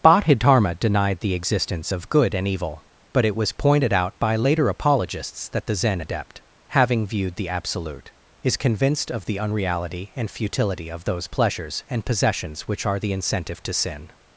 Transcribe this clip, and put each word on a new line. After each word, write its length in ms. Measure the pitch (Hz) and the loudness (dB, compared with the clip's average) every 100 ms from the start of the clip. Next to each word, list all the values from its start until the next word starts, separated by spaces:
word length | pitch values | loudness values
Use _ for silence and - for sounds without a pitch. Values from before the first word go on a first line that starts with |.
Bodhidharma 720 | 160 185 160 123 127 131 98 | 6 6 4 4 6 6 4
denied 440 | 85 113 101 101 95 | 2 0 2 0 0
the 160 | 104 | -2
existence 580 | 90 85 101 - 85 - | -2 -2 -2 -2 -4 -4
of 160 | 92 - | -6 0
Good 260 | 151 107 | 2 2
and 140 | 92 95 | 0 -2
Evil; 380 | 92 85 76 _ _ _ | -2 -4 -8 _ _ _
but 140 | 131 110 | 0 2
it 100 | 104 | 0
was 160 | 107 | -2
pointed 400 | - 143 147 127 | 0 2 4 4
out 260 | 98 92 _ | 2 0 _
by 160 | 110 | 0
later 360 | 110 127 160 120 | 2 2 2 2
apologists 760 | 90 147 139 90 82 - - - | 2 2 2 0 -6 -10 -12 -6
that 160 | 113 - | -4 -2
the 100 | 101 | 0
Zen 240 | 117 92 | 0 0
adept, 420 | 76 78 - - _ _ _ | -4 -8 -8 -18 _ _ _
having 360 | 143 123 117 | 2 4 2
viewed 300 | 104 107 95 | 0 -2 -2
the 140 | 90 87 | -2 -4
Absolute, 640 | 90 - 90 80 69 - _ _ _ | -4 -4 -6 -6 -10 -14 _ _ _
is 120 | 131 - | -4 0
convinced 540 | 123 107 139 147 - | 0 2 0 0 -4
of 160 | 120 - | -6 -4
the 140 | 95 | -2
unreality 720 | 104 107 92 87 85 87 98 | -2 0 0 0 -2 -6 -8
and 160 | - 110 | -6 -6
futility 580 | - 104 - 107 87 82 | -4 -4 0 0 -2 -6
of 160 | 85 | -6
those 220 | 85 90 - | -4 -4 -4
pleasures 560 | - 110 - 78 - - | 0 0 0 -8 -10 -6
and 160 | 120 - | -6 -2
possessions 640 | 113 120 - 82 78 - | 0 2 0 -6 -8 -6
which 180 | 104 107 | -2 -2
are 140 | 98 | -2
the 120 | 104 | -2
incentive 480 | 95 - 98 85 85 | -2 -2 -4 -4 -8
to 100 | - | -6
sin. 380 | 90 90 73 78 - _ | -4 -4 -6 -14 -20 _